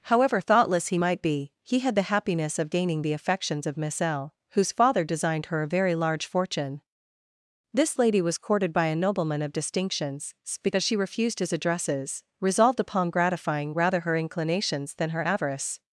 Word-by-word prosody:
However 240 -2 +4
thoughtless 190 -3 +4
he 180 -4 0
might 175 0 +1
be, 145 -3 -2
he 255 +1 0
had 255 -4 -1
the 200 - +5
happiness 190 -6 -1
of 160 -2 -3
gaining 175 -3 0
the 155 0 -1
affections 155 -1 -2
of 155 -1 -4
Miss 155 +2 -3
L, 150 -3 -2 0.2
whose 195 -3 +2
father 235 -6 +4
designed 160 -1 -2
her 160 -3 -2
a 155 - -3
very 180 +1 +2
large 160 -1 -1
fortune. 150 -6 -3 0.9
This 285 +6 +2
lady 220 -6 +4
was 170 -1 0
courted 205 -5 0
by 170 0 +2
a 155 0 0
nobleman 170 -5 0
of 150 -1 -4
distinctions 155 -3 -3 0.3
because 195 -2 +1
she 230 - +2
refused 220 +4 -1
his 180 -1 -2
addresses, 165 -4 -2 0.2
resolved 220 +7 +4
upon 185 -5 0
gratifying 165 -4 0
rather 175 +1 +2
her 165 -1 0
inclinations 160 -2 -2
than 160 -1 -2
her 165 0 -3
avarice. 145 -8 -1
170 Hz, 175 wpm, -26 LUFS, 155-195 Hz, 0.9 s, the